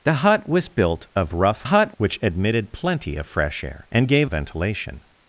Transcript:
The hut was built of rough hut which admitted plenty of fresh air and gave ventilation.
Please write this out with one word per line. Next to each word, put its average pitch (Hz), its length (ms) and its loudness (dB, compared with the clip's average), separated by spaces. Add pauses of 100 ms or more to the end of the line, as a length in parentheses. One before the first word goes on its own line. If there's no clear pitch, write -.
The 160 100 2
hut 190 360 2
was 170 180 0
built 85 480 0
of 87 180 0
rough 95 360 0
hut 208 380 2
which 101 240 -2
admitted 104 500 0
plenty 156 440 -4
of 73 100 -6
fresh - 360 -2
air 69 280 -12
and 120 180 2
gave 143 220 2
ventilation. 82 760 -4 (280)